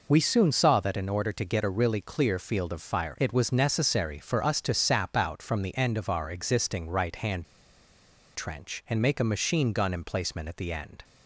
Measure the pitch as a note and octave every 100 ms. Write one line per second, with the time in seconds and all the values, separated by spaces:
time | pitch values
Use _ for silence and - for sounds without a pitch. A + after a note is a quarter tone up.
0 | - D3+ - A#3+ F3+ - D#3+ A#2 G2 G2
1 | F#2+ G2+ G#2 - F#2 A2 G#2 F#2+ A#2+ G#2+
2 | - - B2+ F#2 - G#2 F2 E2+ - F#2+
3 | E2 - B2+ B2 A#2 B2+ C#3+ - D3+ A2
4 | D#2+ D2 - A#2 D3 D3 - A#2 - A#2+
5 | F#2 A#2+ E2+ D2+ - G#2+ F#2+ - B2+ A2
6 | G2 E2+ D#2 F2 - A#2+ - F#2 E2 F#2
7 | F2 - A2 F#2 E2 _ _ _ _ _
8 | _ _ _ - - D2 E2 - - A2+
9 | B2 C#3+ A#2 G#2 - E3 B2+ G#2+ F#2+ F2+
10 | E2+ G2 F2 - D#2 - F2 D#2+ - -
11 | - _